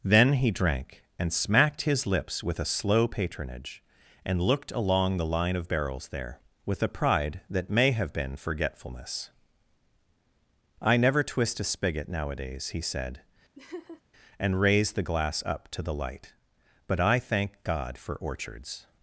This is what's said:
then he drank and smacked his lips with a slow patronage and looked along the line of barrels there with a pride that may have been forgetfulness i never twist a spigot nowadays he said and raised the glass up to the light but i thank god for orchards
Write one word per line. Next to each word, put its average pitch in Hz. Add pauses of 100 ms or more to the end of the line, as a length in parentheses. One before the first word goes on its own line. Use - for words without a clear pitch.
then 113
he 127
drank 76 (160)
and 85
smacked 131
his 139
lips 92
with 87
a 76
slow 113
patronage 67 (420)
and 90
looked 120
along 95
the 82
line 85
of 85
barrels 69
there 62 (260)
with 98
a -
pride 82
that 92
may 127
have 104
been 67
forgetfulness - (1500)
i 120
never 135
twist -
a 101
spigot 78
nowadays 69
he 85
said 65 (1200)
and 95
raised 104
the 98
glass 80
up -
to 90
the 78
light 69 (560)
but 87
i 113
thank 101
god 69
for -
orchards - (180)